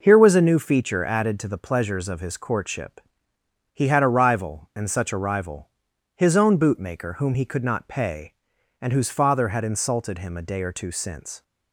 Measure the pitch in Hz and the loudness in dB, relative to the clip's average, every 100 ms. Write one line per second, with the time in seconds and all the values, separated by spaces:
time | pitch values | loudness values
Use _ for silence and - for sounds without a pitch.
0 | 196 220 220 185 165 165 - 135 - 95 | 8 8 10 8 6 4 2 0 0 -4
1 | 87 110 110 101 101 101 - 127 104 95 | -2 -2 -2 -4 -8 -10 -4 -2 -2 -4
2 | 90 85 87 - - 110 92 - 71 - | -6 -8 -8 -10 -4 -4 -4 -10 -12 -18
3 | _ _ _ _ _ _ _ - 139 143 | _ _ _ _ _ _ _ -4 0 2
4 | 135 120 127 113 87 76 - 104 104 131 | 2 4 2 2 -4 -12 -14 -8 -4 -4
5 | 113 101 98 101 87 73 - _ _ _ | -4 -4 -4 -4 -6 -14 -18 _ _ _
6 | _ _ 175 180 214 185 156 117 92 85 | _ _ 2 4 4 4 2 0 -6 -8
7 | 85 90 139 127 127 139 123 110 - - | -10 -4 -2 -2 -4 -4 -4 -4 -6 -6
8 | 107 76 76 _ _ _ _ _ 127 135 | -4 -6 -14 _ _ _ _ _ -2 -2
9 | 120 - 139 135 117 117 110 107 - 120 | -2 0 0 2 0 -2 -4 -4 -2 -4
10 | 110 87 92 85 85 95 90 - 92 - | -4 -10 -8 -10 -8 -6 -6 -6 -10 -8
11 | 98 76 - - _ _ _ | -10 -12 -14 -18 _ _ _